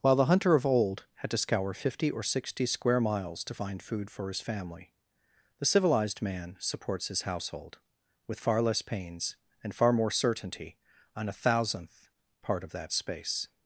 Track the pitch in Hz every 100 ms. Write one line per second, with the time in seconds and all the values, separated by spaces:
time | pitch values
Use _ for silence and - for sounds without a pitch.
0 | 135 131 131 190 190 151 135 123 101 95
1 | - - - 113 - 104 98 - 131 -
2 | 151 - - 131 - - 123 - 123 123
3 | 113 104 90 85 - 117 98 95 - 107
4 | 101 - 95 95 - 107 90 85 87 _
5 | _ _ _ _ _ _ 143 202 185 123
6 | 107 - 101 92 87 95 - - - 95
7 | - 98 - 87 - 73 76 - _ _
8 | _ _ - 110 - 113 117 104 - 104
9 | 87 85 - - _ _ 107 - 120 120
10 | 110 - 123 113 92 - 80 _ _ _
11 | _ - 104 - 123 117 113 92 85 _
12 | _ _ _ _ - 92 87 90 80 -
13 | - 82 85 - - _